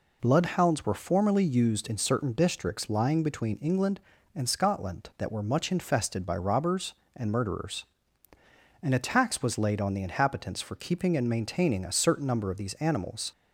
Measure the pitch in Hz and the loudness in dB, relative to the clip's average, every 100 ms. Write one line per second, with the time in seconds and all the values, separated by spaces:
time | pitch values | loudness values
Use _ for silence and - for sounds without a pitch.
0 | _ _ 117 151 170 - 175 156 - 98 | _ _ 4 4 4 2 2 2 -2 -4
1 | - 180 208 202 180 123 117 107 - 107 | 0 2 4 2 4 4 4 2 -4 -4
2 | - 127 139 110 170 - - - - 107 | 0 0 0 2 2 2 -4 -4 -2 0
3 | 123 160 151 - 113 - 151 190 196 196 | 2 2 0 -2 -2 -2 0 2 0 -2
4 | _ _ _ 165 123 - 190 202 95 90 | _ _ _ -6 -4 2 2 0 -6 -8
5 | - - - 110 104 147 - 180 - 127 | -14 -8 -4 -4 0 -2 0 -4 0 0
6 | - 98 92 87 92 120 170 185 - - | 0 -4 -4 -2 2 2 2 -2 -4 -12
7 | _ - 110 113 110 87 - - - _ | _ -6 -2 0 -2 -4 -6 -10 -12 _
8 | _ _ _ - _ - _ _ 151 127 | _ _ _ -20 _ -20 _ _ 0 0
9 | - 247 254 - 123 110 107 104 101 98 | 2 2 2 0 -2 0 0 2 0 -2
10 | 95 - 139 110 - 92 - - - 180 | -4 0 0 0 -8 -8 -10 -12 -6 -2
11 | 185 160 120 117 107 - 180 98 92 - | 0 2 2 0 -2 0 0 0 -2 2
12 | - 165 139 120 101 95 98 - 156 135 | 2 2 0 0 -2 -4 -6 -2 -2 0
13 | 87 110 - _ _ | -4 -8 -12 _ _